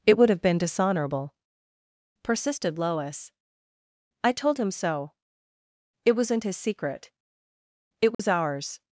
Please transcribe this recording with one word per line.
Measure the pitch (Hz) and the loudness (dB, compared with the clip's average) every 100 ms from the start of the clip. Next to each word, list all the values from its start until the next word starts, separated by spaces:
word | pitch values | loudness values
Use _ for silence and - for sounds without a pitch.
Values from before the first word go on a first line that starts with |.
| - | 6
It | 214 | 6
would | 240 | 6
have | 185 | 4
been | 190 170 | 2 2
dishonorable," | 170 - 190 180 143 139 143 _ _ _ _ _ _ _ _ _ | 0 0 0 0 -2 -4 -6 _ _ _ _ _ _ _ _ _
persisted | - 226 285 285 180 156 | -4 -2 -2 -4 -4 -2
Lois. | 170 160 143 139 - _ _ _ _ _ _ _ _ _ | -2 -2 -6 -10 -18 _ _ _ _ _ _ _ _ _
I | 240 | -2
told | 247 285 285 | 0 0 0
him | 202 | -2
so. | - 175 151 143 _ _ _ _ _ _ _ _ _ | -2 -4 -4 -8 _ _ _ _ _ _ _ _ _
It | - | 2
was | 233 233 | 2 0
n't | 233 | -2
his | 214 185 | -4 -4
secret. | 226 208 143 - - _ _ _ _ _ _ _ _ _ | -6 -4 -6 -8 -16 _ _ _ _ _ _ _ _ _
It | 226 | 0
was | 226 208 | 0 0
ours." | 175 160 139 - - _ _ | 0 0 -4 -10 -14 _ _